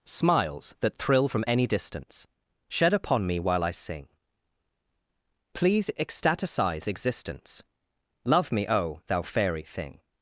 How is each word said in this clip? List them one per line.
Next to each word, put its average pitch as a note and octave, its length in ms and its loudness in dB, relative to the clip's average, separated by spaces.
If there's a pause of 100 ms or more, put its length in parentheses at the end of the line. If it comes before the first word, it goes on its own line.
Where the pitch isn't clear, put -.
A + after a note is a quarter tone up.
"Smiles G#2+ 720 0
that - 180 0
thrill C3+ 320 4
from A2 200 0
any A#2+ 200 2
distance - 600 -4 (400)
Shed F3 260 2
upon B2+ 320 0
me F2 140 0
while F2+ 240 2
I E2+ 80 0
sing! D2+ 360 -6 (1500)
Please G3+ 440 2
ecstaticize D3 880 -2
existence, - 760 -4 (640)
Love D3+ 260 2
me, G#2 160 0
oh, E2+ 400 0
thou F2+ 140 0
fairy F2+ 400 -2
thing!" - 380 -10 (220)